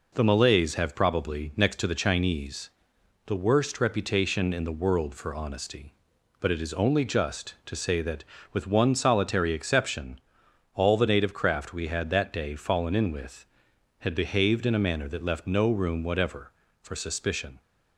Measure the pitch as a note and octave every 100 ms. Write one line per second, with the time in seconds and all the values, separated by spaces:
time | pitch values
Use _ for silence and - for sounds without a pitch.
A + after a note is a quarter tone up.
0 | _ - A2 G#2 B2 G2+ D#2+ - E2+ -
1 | F#2 E2 D2 D2 D2+ G#2 G2+ - F2+ E2
2 | G#2 F2+ F2+ D#2+ C#2 - - _ _ _
3 | _ _ - G2 G2 C#3+ C#3+ - A#2 A2
4 | F#2+ G2 F#2+ - F2+ F2 E2+ D#2 F#2+ F2+
5 | D2+ - - D2+ D2+ C#2 - D2 C#2 _
6 | _ _ _ _ F#2 E2 E2 D#2+ A2 D3+
7 | B2+ A#2 D2+ - - - - G2+ - E2+
8 | D#2+ D#2 - - - G#2 F#2+ G#2+ B2 B2+
9 | C3 A2 F#2 G2 E2+ D#2+ - C3+ - -
10 | C2 B1+ _ _ _ _ _ - F#2+ G#2+
11 | A2+ G#2 G2 - F#2+ D2+ - F2+ D#2+ E2+
12 | D#2+ F#2+ G2 F2 D2 D2 - F2+ E2+ G#2
13 | G2+ D2 C2+ - _ _ _ _ _ _
14 | G2 E2+ F2 G#2 G2 A2+ A#2 G#2+ G2 D#2
15 | C#2+ E2+ F2 D#2+ - G2 A2 G#2+ F2+ E2
16 | E2 F2 F2 - - _ _ _ - -
17 | E2 - G2+ F2 C#2 C2 _ _ _